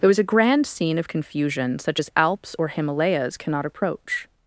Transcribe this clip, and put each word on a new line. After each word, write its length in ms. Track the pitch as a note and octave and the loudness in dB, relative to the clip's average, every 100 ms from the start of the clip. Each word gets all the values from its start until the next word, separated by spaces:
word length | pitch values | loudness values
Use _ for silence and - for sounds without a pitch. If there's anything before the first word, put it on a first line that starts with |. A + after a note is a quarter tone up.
There 60 | F#3+ | 6
was 100 | G3 | 4
a 60 | |
grand 420 | G3 A3 A3+ C#4+ | 4 4 4 2
scene 320 | C#4+ - E3 D#3+ | 0 -2 0 0
of 100 | E3 | -2
confusion 680 | D#3+ D3+ D3 D3 C#3+ B2+ B2 | -4 -4 -2 -2 -2 -2 -2
such 240 | - D#3+ | -2 -2
as 100 | D3 | 0
Alps 400 | - D#3+ G3 - - | 2 2 0 -8 -6
or 80 | D#3+ | -4
Himalayas 680 | - D3+ C#3+ F3 D#3+ C3 - | -2 -2 0 0 0 -2 -6
cannot 300 | - D3 D3 | -4 -4 -4
approach. 640 | - F#3+ - - - - _ | -2 -4 -4 -8 -8 -10 _